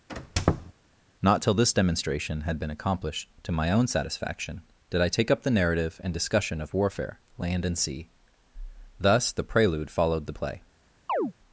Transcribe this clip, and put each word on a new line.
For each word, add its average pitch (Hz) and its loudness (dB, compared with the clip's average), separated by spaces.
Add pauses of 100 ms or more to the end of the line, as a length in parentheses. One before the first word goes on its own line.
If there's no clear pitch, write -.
(1200)
Not 98 4
till 107 4
this 117 2
demonstration 80 0
had 80 -4
been 78 -4
accomplished 85 -4 (140)
to - -6
my 82 0
own 117 4
satisfaction - -6 (280)
did 87 2
I 87 2
take 113 0
up 139 2
the 135 0
narrative 85 2
and 92 -2
discussion 82 -2
of 78 -8
warfare, 95 -2 (180)
land 87 -2
and 87 -2
sea. 76 -6 (920)
Thus 104 4
the - -4
prelude 82 2
followed 82 2
the 76 -8
play. - -6 (920)